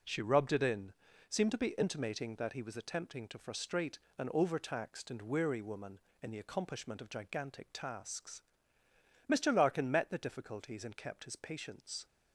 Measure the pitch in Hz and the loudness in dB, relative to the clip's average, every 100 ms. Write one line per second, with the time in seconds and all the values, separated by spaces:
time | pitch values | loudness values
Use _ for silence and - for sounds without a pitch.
0 | - - 107 143 135 143 131 104 98 - | -4 -2 6 6 8 4 4 2 -4 -14
1 | - - - - 214 226 - - 196 151 | -20 -20 -4 4 4 4 0 2 2 2
2 | 117 107 117 110 113 135 110 113 - 170 | -2 0 -4 -2 -4 -2 -6 -6 -4 -4
3 | 175 131 110 - - 110 - 175 156 - | -4 -8 -10 -10 -8 -6 0 0 0 -6
4 | _ - 131 156 180 165 - 127 107 - | _ -6 0 4 4 2 -2 -4 -4 -10
5 | - 120 104 151 165 120 104 101 98 95 | -10 -8 0 2 2 0 -2 -6 -8 -12
6 | _ _ - 107 - - 180 - - 104 | _ _ -8 -8 -4 -4 -2 -6 -6 -8
7 | 110 117 104 151 139 - - - 139 110 | -6 -8 -4 -6 -6 -10 -12 -8 -6 -8
8 | 98 - - - _ _ _ _ _ _ | -8 -10 -10 -16 _ _ _ _ _ _
9 | _ _ - 302 311 220 139 - 131 151 | _ _ 0 2 6 8 6 6 2 2
10 | - 175 120 - - 107 - 110 113 104 | 2 -4 -4 -6 -8 -8 -8 -8 -8 -8
11 | - - - 104 - 156 - - - - | -10 -10 -12 -12 -8 -8 -8 -12 -10 -10
12 | - _ _ | -10 _ _